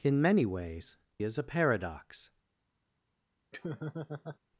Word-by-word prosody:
In 140 0 +5
many 175 - +7
ways 85 -4 -7 0.2
is 110 +4 -2
a 150 - 0
paradox. 110 - 0
110 Hz, 80 wpm, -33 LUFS, 90-145 Hz, 0.2 s, many